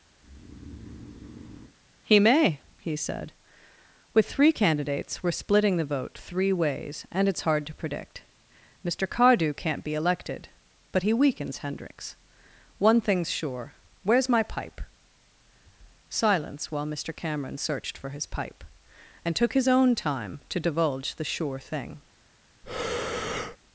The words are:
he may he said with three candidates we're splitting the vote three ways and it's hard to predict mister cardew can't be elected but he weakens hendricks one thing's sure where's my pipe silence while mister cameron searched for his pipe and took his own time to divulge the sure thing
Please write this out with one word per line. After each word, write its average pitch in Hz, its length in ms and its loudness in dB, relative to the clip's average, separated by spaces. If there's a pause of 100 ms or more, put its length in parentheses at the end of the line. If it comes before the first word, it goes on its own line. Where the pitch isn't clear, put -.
(2000)
he 208 140 6
may 214 420 4 (160)
he 156 180 -4
said 151 380 -8 (800)
with - 180 4
three 302 220 6
candidates 147 720 0
we're 180 80 2
splitting 202 460 2
the 151 140 -2
vote 135 240 -4
three 190 380 0
ways 151 580 -2
and 196 160 2
it's 185 220 0
hard 151 160 2
to 156 80 -10
predict - 480 -8 (640)
mister 175 240 -2
cardew 208 480 4
can't - 280 -4
be 151 120 -4
elected 156 540 -2 (420)
but 185 100 2
he 214 140 2
weakens 226 420 2
hendricks - 580 -10 (640)
one 220 240 6
thing's 180 300 0
sure 127 420 -6 (300)
where's 247 260 4
my 233 140 4
pipe - 380 -8 (1300)
silence 180 640 0
while 147 140 -2
mister 151 260 -6
cameron 147 460 -4
searched - 420 -6
for 139 120 -10
his 143 180 -6
pipe - 380 -8 (580)
and 170 100 0
took 240 200 2
his 262 160 4
own 254 260 6
time 127 540 -4
to - 100 -4
divulge 151 560 0
the 151 100 -4
sure 135 340 -4
thing 147 420 -8 (1700)